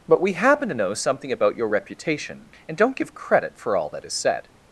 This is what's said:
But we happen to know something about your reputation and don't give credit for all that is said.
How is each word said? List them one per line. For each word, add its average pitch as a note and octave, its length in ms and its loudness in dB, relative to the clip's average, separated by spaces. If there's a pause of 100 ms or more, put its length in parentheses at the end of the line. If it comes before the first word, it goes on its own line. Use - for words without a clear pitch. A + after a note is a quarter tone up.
But D#3+ 140 6
we F#3+ 120 2
happen C4 360 2
to D3+ 60 -4
know G2+ 180 -2
something C3 380 -4
about A2 240 2
your A2 140 -2
reputation G2+ 800 -4 (180)
and D#3+ 80 -8
don't A#3+ 200 2
give - 180 -6
credit - 440 0
for G#2+ 180 -2
all D2+ 140 0
that - 140 -12
is E2 100 -10
said. E2+ 380 -2 (220)